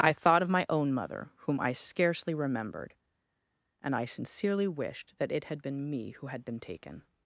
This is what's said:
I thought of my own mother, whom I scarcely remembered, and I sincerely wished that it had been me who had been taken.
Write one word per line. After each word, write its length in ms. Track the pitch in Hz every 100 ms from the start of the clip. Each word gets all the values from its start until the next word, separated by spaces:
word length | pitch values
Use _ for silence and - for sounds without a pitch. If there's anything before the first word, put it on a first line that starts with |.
I 100 | 160
thought 280 | 156 170 170
of 80 | 180
my 160 | 185 -
own 260 | 156 147
mother, 360 | 131 87 - - _
whom 180 | - 143
I 140 | 123
scarcely 600 | 127 - - 175 165 -
remembered, 640 | 156 139 120 107 78 - _ _ _ _ _ _ _ _ _
and 120 | 143
I 120 | 123 123
sincerely 600 | - - - 202 202 202
wished 460 | 147 123 - - _
that 120 | 139
it 140 | 151
had 160 | - 151
been 280 | 139 139 143
me 220 | 139 104
who 160 | - 135
had 180 | 131
been 160 | 123 117
taken. 420 | - 85 71 73 - _